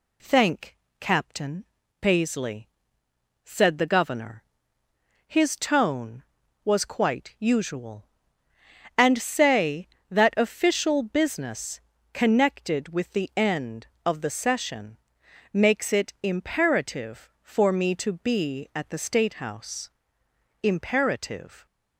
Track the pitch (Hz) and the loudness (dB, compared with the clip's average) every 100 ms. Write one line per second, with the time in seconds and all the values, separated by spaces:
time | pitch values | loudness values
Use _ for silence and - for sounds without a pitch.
0 | _ _ - 269 208 131 - _ _ _ | _ _ 2 2 4 -2 -14 _ _ _
1 | - 175 - - 143 165 - _ _ _ | -2 -2 -2 -10 -8 -8 -14 _ _ _
2 | 202 175 160 143 123 107 110 _ _ _ | 0 2 0 -4 -8 -8 -16 _ _ _
3 | _ _ _ _ - - 190 151 165 190 | _ _ _ _ -18 2 2 2 2 2
4 | 165 120 110 113 _ _ _ _ _ _ | 2 -4 -8 -16 _ _ _ _ _ _
5 | _ _ _ 320 302 - - 294 196 131 | _ _ _ 0 2 -2 0 2 2 -2
6 | 113 117 _ _ _ _ 208 208 - - | -8 -14 _ _ _ _ 0 0 0 0
7 | 180 127 - _ 220 240 190 135 117 107 | 0 0 -10 _ 0 0 -2 -10 -12 -16
8 | _ _ _ _ _ _ _ - - - | _ _ _ _ _ _ _ -20 -4 4
9 | 254 247 - - 294 247 156 147 - _ | 4 4 -2 4 4 6 2 -4 -12 _
10 | _ 185 226 - 233 - 349 - 320 294 | _ 4 4 4 -2 2 0 2 0 0
11 | 226 294 311 - 131 110 - - _ _ | 0 0 0 -2 -8 -8 -12 -14 _ _
12 | _ - 233 226 277 - - 147 156 170 | _ 0 4 4 2 0 -4 -4 -2 -6
13 | 180 196 190 - 214 165 123 113 - _ | -4 -6 -4 0 0 0 -4 -10 -16 _
14 | 170 156 156 - 247 254 - 113 104 110 | -4 -2 -6 -4 -2 -2 -4 -10 -14 -20
15 | _ _ _ - _ 196 208 208 - 208 | _ _ _ -20 _ 2 4 2 0 -2
16 | 202 _ 202 180 - - 330 254 - 147 | -2 _ -4 -4 -4 0 2 2 -2 -10
17 | 113 110 - _ _ - 202 185 180 180 | -10 -14 -20 _ _ 2 2 2 0 -2
18 | 220 175 247 233 147 135 143 151 151 156 | -4 -4 -2 0 -2 -6 -8 -10 -8 -10
19 | - 233 220 - 123 107 - - - _ | -2 0 0 -4 -10 -10 -14 -14 -14 _
20 | _ _ _ _ _ _ 214 180 - 262 | _ _ _ _ _ _ 0 0 -2 0
21 | 269 135 - 104 85 - _ _ _ | 0 -2 -8 -12 -12 -20 _ _ _